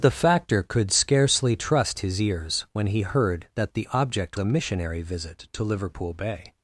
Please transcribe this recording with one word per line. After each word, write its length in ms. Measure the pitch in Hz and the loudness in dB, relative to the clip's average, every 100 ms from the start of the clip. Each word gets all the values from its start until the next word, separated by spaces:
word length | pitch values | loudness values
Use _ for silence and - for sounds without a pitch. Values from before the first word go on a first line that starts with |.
The 80 | 135 | 4
factor 540 | - 165 175 - 107 | 4 4 4 2 0
could 280 | - 120 101 | 2 0 2
scarcely 640 | - - 139 139 - 127 | 0 2 4 4 4 2
trust 440 | 113 - 151 113 - | 0 2 2 2 -2
his 200 | 98 92 | -4 0
ears 460 | 104 87 80 - - | 0 -2 -4 -6 -4
when 140 | 104 104 | -2 0
he 160 | 107 | 0
heard 420 | 95 139 104 87 - | 0 2 2 0 -6
that 220 | - 104 | -4 -2
the 120 | - 104 | -4 -2
object 460 | 127 131 113 87 - | -2 0 -2 -4 -2
a 80 | |
missionary 580 | 101 156 - 95 85 82 | 0 0 0 -2 -2 -4
visit 460 | 82 87 80 85 - | -6 -8 -8 -14 -16
to 100 | - | -6
Liverpool 480 | 107 104 98 - 87 | -2 -2 -4 -6 -8
Bay. 400 | 85 104 104 - _ | -6 -6 -6 -14 _